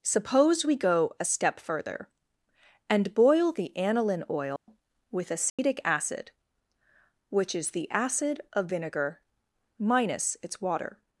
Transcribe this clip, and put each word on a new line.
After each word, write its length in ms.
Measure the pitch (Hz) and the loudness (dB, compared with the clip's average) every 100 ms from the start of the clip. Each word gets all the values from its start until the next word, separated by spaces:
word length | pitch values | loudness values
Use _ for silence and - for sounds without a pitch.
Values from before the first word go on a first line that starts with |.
Suppose 600 | - 208 208 262 311 330 | 0 -2 2 4 4 4
we 100 | 302 | 0
go 380 | 269 185 170 160 - | 2 2 2 2 -2
a 60 | |
step 340 | - - 170 - | -4 0 0 -2
further 500 | - 156 - - - _ _ _ _ _ _ _ - | -6 -6 -6 -10 -12 _ _ _ _ _ _ _ 0
and 240 | 208 196 | 2 2
boil 380 | - 247 320 339 | 6 6 6 2
the 240 | 311 170 - | -2 -6 -4
aniline 460 | 190 226 220 180 - | 0 0 0 -2 -2
oil 440 | 165 139 139 _ _ _ _ _ | -4 -4 -8 _ _ _ _ _
with 180 | 180 175 | -6 -4
acetic 500 | 165 - - 269 262 | -2 -2 0 0 0
acid, 460 | 170 151 - - - _ _ _ _ _ _ _ _ _ _ | 0 0 -2 -8 -12 _ _ _ _ _ _ _ _ _ _
which 240 | 196 185 | -2 -2
is 180 | 180 151 | -4 -4
the 180 | 175 156 | -6 -4
acid 500 | 202 254 - 294 294 - | -4 -2 -2 -2 -4 -4
of 160 | 208 175 | -4 -2
vinegar 520 | 180 160 151 143 165 _ _ _ _ _ _ | -4 -4 -4 -4 -6 _ _ _ _ _ _
minus 600 | 214 254 220 131 - - | 0 2 0 -2 -4 -6
its 180 | - - | -12 -6
water. 420 | 185 165 - - _ _ | -4 -4 -6 -12 _ _